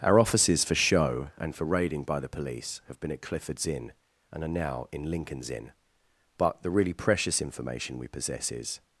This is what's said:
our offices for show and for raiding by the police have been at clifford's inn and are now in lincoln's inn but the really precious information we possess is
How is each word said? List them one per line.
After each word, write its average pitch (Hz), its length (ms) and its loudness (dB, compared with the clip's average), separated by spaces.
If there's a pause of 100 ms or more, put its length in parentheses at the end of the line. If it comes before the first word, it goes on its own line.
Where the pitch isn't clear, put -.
our 101 180 8
offices 104 440 6
for - 100 0
show 69 640 2
and 78 180 -6
for - 80 -6
raiding 80 420 0
by 73 140 -2
the 65 100 -8
police 64 580 -8
have - 120 -14
been 78 120 -4
at 76 100 -8
clifford's - 460 -6
inn 64 260 -4 (380)
and 80 120 -6
are 82 120 -2
now 69 360 -4
in 73 200 -6
lincoln's 71 400 -6
inn 58 220 -10 (640)
but 85 240 2
the 90 80 0
really 92 220 4
precious - 460 2
information 62 600 -6
we 62 80 -8
possess 64 440 -4
is 58 300 -8 (180)